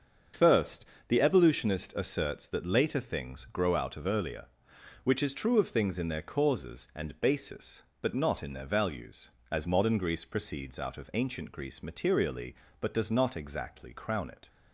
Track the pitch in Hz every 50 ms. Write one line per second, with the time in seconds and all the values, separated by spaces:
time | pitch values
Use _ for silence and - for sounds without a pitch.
0 | _ _ _ _ _ _ - - 165 170 135 90 78 - - - - - - -
1 | _ _ 117 120 135 151 175 185 175 160 143 - - 107 98 90 - - - -
2 | 92 - - - 80 73 - - - - - 80 67 87 98 120 151 151 - 135
3 | 113 - - 73 64 65 64 - - - - 90 90 90 87 76 67 64 - 76
4 | 73 92 107 107 90 71 58 55 57 _ _ _ _ _ - - - - - -
5 | - 131 131 - 147 135 - - - 226 247 226 180 - - 120 104 98 85 90
6 | 85 82 78 78 - - - 143 147 151 131 87 67 58 60 62 - _ _ 71
7 | 78 76 71 - - 127 143 139 - - - - - - - - _ _ _ _
8 | - 104 - 131 156 156 95 - - 71 67 67 69 67 98 107 107 92 73 60
9 | 57 55 53 - - - _ _ _ _ 78 76 76 87 87 92 104 113 113 104
10 | 92 85 82 - - - - 107 - - - 71 69 65 - - 69 64 64 73
11 | 69 - - 110 131 131 - - 76 73 - - 69 65 - - - 80 - -
12 | - 175 196 139 92 73 65 62 60 64 - - - - _ _ - - - 113
13 | 107 - 113 123 131 123 - 82 73 71 71 76 62 - - - - 62 - -
14 | - - 110 107 80 - 55 - - - _ _ _ _